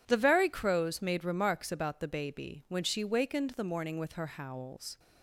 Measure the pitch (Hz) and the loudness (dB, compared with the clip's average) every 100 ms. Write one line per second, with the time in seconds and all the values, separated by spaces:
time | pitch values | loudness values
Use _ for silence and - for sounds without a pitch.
0 | - 233 269 339 370 - 208 175 165 160 | 4 6 8 6 4 2 2 4 2 -2
1 | 185 175 175 175 202 170 - 160 156 - | -2 0 0 2 2 0 -4 -2 -2 -4
2 | 156 151 143 139 135 143 - 180 170 214 | -6 -4 -6 -8 -10 -12 -6 -4 -2 -2
3 | 208 226 269 294 269 - 196 170 160 160 | 0 0 2 0 -2 -4 -4 -2 -2 -4
4 | 160 - 156 - 135 131 127 - - - | -4 -6 -8 -8 -10 -8 -10 -12 -14 -14
5 | _ _ | _ _